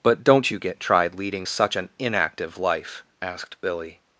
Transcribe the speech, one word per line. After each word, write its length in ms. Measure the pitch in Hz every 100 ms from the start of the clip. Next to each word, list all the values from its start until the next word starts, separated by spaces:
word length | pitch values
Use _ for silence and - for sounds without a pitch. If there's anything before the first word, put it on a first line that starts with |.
"But 200 | 120 113
don't 260 | 120 135 123
you 100 | 104
get 200 | 92 -
tried 360 | - 92 87
leading 320 | 92 98 95
such 320 | 92 - 104 101
an 120 | 92 -
inactive 600 | 127 104 80 - 80 92
life?" 460 | 92 80 - - _ _
asked 380 | 92 90 - -
Billy. 380 | 95 85 82 82 _